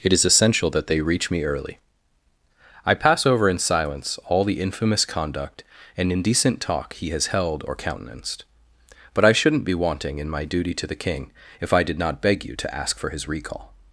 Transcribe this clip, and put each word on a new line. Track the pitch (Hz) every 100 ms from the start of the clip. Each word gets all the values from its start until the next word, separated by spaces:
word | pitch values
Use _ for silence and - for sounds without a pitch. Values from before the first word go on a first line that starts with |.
It | 95
is | 92
essential | 90 - 110 113 82
that | 90 -
they | 80
reach | 78 87 -
me | 85
early." | 76 71 - - _ _ _ _ _ _ _ _ - -
"I | -
pass | - 151 160
over | 143 123 101
in | 90
silence | - 85 76 71 - -
all | - 90
the | 101 87
infamous | 95 - 110 104
conduct | - - 78 71 69 - - - -
and | - 92
indecent | 90 95 123 - -
talk | - 78 -
he | - -
has | 78 -
held | 101 87 76 71
or |
countenanced; | 73 87 - 57 62 - - - _ _ _ _ - -
but | -
I | 107
shouldn't | 110 156 151
be | -
wanting | 87 85 73 - 73
in | 76
my | 73
duty | 76 90 87
to | 85 -
the |
King | - 98 73 67 _ - -
if | 87
I | 90
did | 85 78
not | 82 73
beg | 101 104
you | -
to | 62 -
ask | 69 71 -
for | 71
his | 76 73
recall." | 78 - - - - _